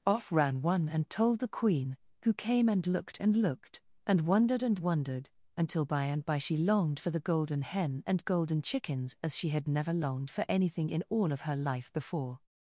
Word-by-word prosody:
Off 205 +1 +2
ran 140 -5 +2
one 170 -2 +2
and 155 -1 -1
told 230 +2 +3
the 250 - -3
queen, 150 - 0 0.3
who 225 -1 +4
came 240 +2 +2
and 190 -5 +2
looked 180 0 -2
and 210 +1 +4
looked, 195 - -1 0.3
and 195 -4 +5
wondered 230 +9 +4
and 220 -6 +2
wondered, 140 -7 -2 0.3
until 165 -2 +1
by 140 -1 -1
and 145 +1 -2
by 150 -2 0
she 140 +3 0
longed 165 -4 +2
for 175 - -2
the 165 - -1
golden 155 -3 0
hen 140 -2 -2
and 185 -2 +1
golden 165 -5 0
chickens 145 - -3
as 160 -3 0
she 165 - 0
had 150 0 -2
never 150 +3 0
longed 135 -5 -2
for - - -3
anything 175 -4 +1
in 160 +2 -2
all 205 -8 +1
of 140 - -5
her 150 -2 -3
life 135 -3 -3
before. 135 -4 -5
160 Hz, 205 wpm, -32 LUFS, 145-190 Hz, 0.3 s, and